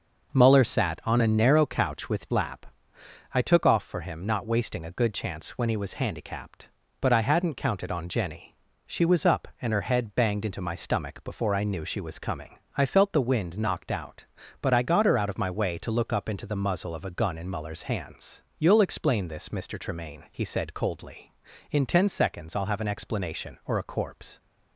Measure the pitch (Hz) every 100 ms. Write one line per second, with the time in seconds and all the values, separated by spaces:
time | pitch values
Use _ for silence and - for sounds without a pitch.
0 | _ _ _ 131 127 139 123 - 87 85
1 | - 120 113 110 117 156 151 - 87 71
2 | - 104 - 113 80 67 - _ _ -
3 | - - _ 127 - 170 143 110 - 92
4 | 85 82 98 107 95 117 - 92 82 -
5 | 117 - 87 80 - - 117 110 98 -
6 | 123 80 - 80 - - - _ _ _
7 | 131 117 110 160 170 139 131 101 87 90
8 | 87 120 92 78 - _ _ _ _ -
9 | 165 175 185 120 - - 117 107 98 123
10 | 110 - 113 104 104 101 87 85 - 104
11 | 71 - - - 110 101 104 92 78 107
12 | 82 - - 78 73 - _ - 135 196
13 | 202 151 123 123 87 90 110 90 - 95
14 | 73 - - - - - 139 123 123 175
15 | 214 123 101 101 95 90 98 85 - 113
16 | 113 110 - 98 101 101 98 92 90 82
17 | 92 90 104 80 87 85 80 80 - 110
18 | 71 - - - _ _ 156 220 196 -
19 | 151 113 90 78 - 101 - 98 - 85
20 | 80 73 - - 104 - 80 - 104 82
21 | 71 - - _ - - _ 147 135 170
22 | 196 - 104 - 80 104 98 101 107 104
23 | - 104 87 80 - - - 107 - -
24 | 80 - - - _ _ _